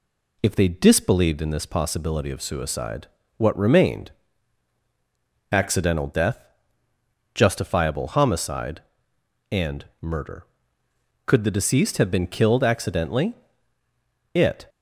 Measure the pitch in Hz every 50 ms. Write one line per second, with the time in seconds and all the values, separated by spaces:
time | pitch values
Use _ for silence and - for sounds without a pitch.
0 | _ _ _ _ _ _ _ _ - 104 - - 101 92 85 - - 214 233 -
1 | - - 101 90 90 80 78 73 78 78 76 76 - - - 87 78 - - 85
2 | 76 80 80 76 69 71 67 62 - - - 67 64 - - - 60 55 53 -
3 | - _ _ _ _ _ _ _ 113 107 - - 101 107 143 185 160 85 57 50
4 | - - _ _ _ _ _ _ _ _ _ _ _ _ _ _ _ _ _ _
5 | _ _ _ _ _ _ _ _ _ _ 104 98 92 - - 95 85 87 85 80
6 | 71 71 - 80 82 104 123 - _ _ _ _ _ _ _ _ _ _ _ _
7 | _ _ _ _ _ _ _ - 117 95 - - 98 - - 90 82 78 73 71
8 | 65 - - 143 143 127 90 82 - - 71 65 58 65 80 - _ _ _ _
9 | _ _ _ _ _ _ _ _ _ _ 107 98 85 80 71 71 - - _ _
10 | - 82 80 76 65 - 50 - - _ _ _ _ _ _ _ _ _ _ _
11 | _ _ _ _ _ - - 120 101 107 92 104 - - - 131 196 - - -
12 | 123 92 92 95 90 - - - 117 107 117 127 123 113 117 - - 107 90 85
13 | 80 67 95 123 165 226 240 _ _ _ _ _ _ _ _ _ _ _ _ _
14 | _ _ _ _ _ _ _ 175 156 85 - - - _ _ _